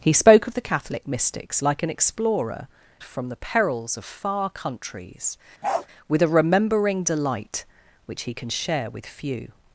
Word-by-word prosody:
He 155 - +4
spoke 215 +5 +10
of 245 - -8
the 250 - -2
Catholic - - -4
mystics - - -1
like 145 +3 0
an 165 - -1
explorer 220 - 0 0.3
from 125 -2 -9
the 120 - -9
perils 120 - 0
of - - -12
far 200 -1 -4
countries, 125 - -7 0.7
with 155 +1 +2
a 170 - +5
remembering 190 +4 +3
delight 140 - -2 0.4
which - - -8
he 120 - -7
can 120 - -10
share 115 - -2
with - - -13
few. 135 -6 -8
160 Hz, 155 wpm, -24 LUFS, 130-205 Hz, 0.7 s, spoke